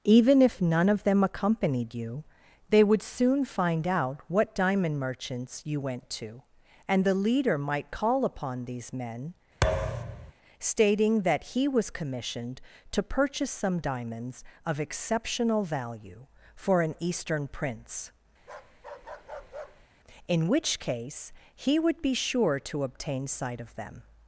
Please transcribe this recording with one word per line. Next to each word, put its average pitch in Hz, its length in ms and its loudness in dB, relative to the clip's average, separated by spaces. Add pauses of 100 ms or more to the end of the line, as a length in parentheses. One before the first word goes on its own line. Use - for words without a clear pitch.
Even 240 380 8
if 247 200 4
none 170 280 4
of 208 140 0
them 196 200 4
accompanied 151 720 0
you, 117 300 -8 (460)
they 214 140 8
would 208 200 4
soon 254 420 2
find 170 420 0
out 151 420 0
what 196 260 0
diamond 185 440 2
merchants 127 680 -6
you 147 160 -2
went 131 320 -6
to, 113 320 -10 (440)
and 190 160 4
the 185 120 4
leader 226 420 2
might 143 340 -4
call 247 360 0
upon 127 400 -6
these 123 260 -10
men, 127 400 -8 (1300)
stating 214 640 2
that 170 220 0 (100)
he 269 160 0
was 254 200 0
commissioned 127 680 -8 (320)
to 202 120 0
purchase 269 480 -2
some 185 280 -2
diamonds 123 640 -6 (220)
of 156 160 -2
exceptional 226 840 -2
value 120 600 -8 (280)
for 185 280 2
an 160 180 0
Eastern 160 480 -2
Prince, - 640 -8 (2250)
in 165 220 0
which - 300 0
case 123 520 -8 (240)
he 294 240 2
would 330 220 2
be 269 140 0
sure 196 440 0
to 143 240 -4
obtain 135 440 -4
sight 123 340 -6
of 117 140 -16
them. 110 280 -12 (240)